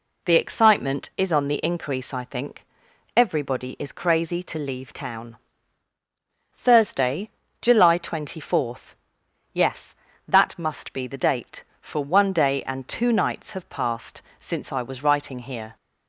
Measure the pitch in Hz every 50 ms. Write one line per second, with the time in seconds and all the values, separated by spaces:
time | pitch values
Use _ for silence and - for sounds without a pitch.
0 | _ _ _ _ _ 175 170 156 - - - - 226 220 208 - - 135 135 -
1 | - - _ - 190 180 170 147 143 139 147 - - 170 175 165 - - 135 131
2 | 127 - - 127 123 _ - 123 135 - - - _ _ _ _ _ _ _ _
3 | _ _ _ 233 247 196 - 151 139 - 135 120 127 127 - _ 143 139 - -
4 | - 180 165 165 165 156 175 175 180 - - 160 147 139 131 127 131 - - -
5 | 151 127 117 113 117 117 113 _ _ _ _ _ _ _ _ _ _ _ _ _
6 | _ _ _ _ _ _ _ _ _ _ _ _ - 254 240 226 214 - - 147
7 | 131 123 135 170 214 - _ _ _ _ _ _ - 233 240 220 185 170 170 180
8 | - - - 156 151 139 - 156 - - - 160 135 117 123 - - - _ _
9 | _ _ _ _ _ _ _ _ _ _ _ 175 175 - - - - - - _
10 | _ _ _ _ _ - 156 190 - - - - 165 156 147 - - - _ 135
11 | 127 123 139 135 - 160 135 123 - - - - - _ _ _ _ - - 156
12 | 143 143 165 202 202 196 185 165 147 135 139 139 - - 131 135 131 - - -
13 | 233 247 233 208 151 127 - - - - - 190 - _ - - 131 120 117 113
14 | - - - - _ _ _ _ - - 170 151 - - 143 131 123 120 135 127
15 | 139 147 143 147 - - 135 127 117 131 131 117 110 110 110 _ _ _ _ _
16 | _